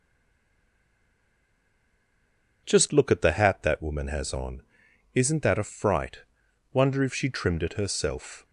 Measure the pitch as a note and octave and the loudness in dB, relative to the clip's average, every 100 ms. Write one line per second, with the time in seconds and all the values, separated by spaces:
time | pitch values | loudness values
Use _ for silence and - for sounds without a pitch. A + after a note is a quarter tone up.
0 | _ _ _ _ _ _ _ _ _ _ | _ _ _ _ _ _ _ _ _ _
1 | _ _ _ _ _ _ _ _ _ _ | _ _ _ _ _ _ _ _ _ _
2 | _ _ _ _ _ _ - G3+ - - | _ _ _ _ _ _ 2 2 6 2
3 | - G#2 E2+ D#2 G#2 - D#2 C#2+ D#2 D2 | 4 2 2 4 2 4 -2 -2 -4 -6
4 | C#2 D2 C#2 C#2+ C2 C2 _ _ _ _ | -4 -6 -6 -6 -8 -12 _ _ _ _
5 | _ B2+ B2+ B2 A2 F#2 G#2 - A2 E2+ | _ -2 0 0 2 0 -2 -2 0 0
6 | C2 - - _ _ _ _ B2+ C3+ C3+ | -2 -12 -20 _ _ _ _ 0 2 2
7 | C3+ - C#3 - - E2 E2 - G2+ - | -2 -2 -4 -2 -2 -2 -4 -4 -4 -2
8 | D2+ D2 - - _ | -4 -4 -12 -20 _